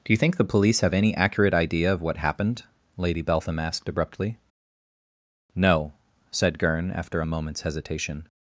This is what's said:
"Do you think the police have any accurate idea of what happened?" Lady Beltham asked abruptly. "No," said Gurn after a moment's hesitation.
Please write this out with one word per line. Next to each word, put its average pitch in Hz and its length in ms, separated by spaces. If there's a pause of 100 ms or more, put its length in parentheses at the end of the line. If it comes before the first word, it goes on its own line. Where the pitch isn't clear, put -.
"Do - 100
you - 40
think 175 200
the - 80
police 104 340
have 90 140
any 101 220
accurate 98 380
idea 85 400
of 87 80
what 80 160
happened?" 87 460 (340)
Lady 87 240
Beltham 80 380
asked 80 280
abruptly. 87 520 (1120)
"No," 85 400 (380)
said 85 260
Gurn 82 320
after 87 320
a 80 60
moment's 78 380
hesitation. 78 640 (180)